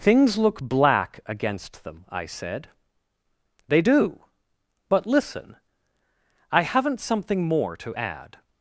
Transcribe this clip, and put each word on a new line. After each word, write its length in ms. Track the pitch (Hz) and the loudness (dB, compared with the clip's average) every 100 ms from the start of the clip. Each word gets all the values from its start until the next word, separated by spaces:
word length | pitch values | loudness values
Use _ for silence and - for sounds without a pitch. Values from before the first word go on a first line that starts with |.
"Things 340 | 202 247 269 | 6 6 4
look 280 | 202 214 214 | 2 0 -2
black 580 | 127 131 143 113 90 - - | -4 2 4 4 -2 -10 -12
against 560 | 104 110 98 - - | -6 -6 -6 -12 -18
them," 220 | - 80 90 | -18 -18 -12
I 160 | 92 | -10
said. 440 | 85 - 90 113 - _ _ _ _ _ _ _ _ _ - | -10 -10 -10 -10 -12 _ _ _ _ _ _ _ _ _ 0
"They 140 | 151 | 2
do; 420 | 170 285 196 - _ _ _ _ _ _ _ | 4 4 2 -4 _ _ _ _ _ _ _
but 180 | 190 190 | 0 2
listen, 500 | 277 - - - - _ _ _ _ _ _ _ _ _ | 0 0 -14 -14 -20 _ _ _ _ _ _ _ _ _
I 100 | 160 | 0
haven't 380 | 170 262 277 262 | 2 0 0 -6
something 480 | - 220 - 190 165 | -4 -4 -2 -2 0
more 260 | 160 98 82 | 0 -2 -6
to 180 | 120 | -10
add. 420 | 120 110 73 76 - _ _ | -8 -8 -8 -16 -20 _ _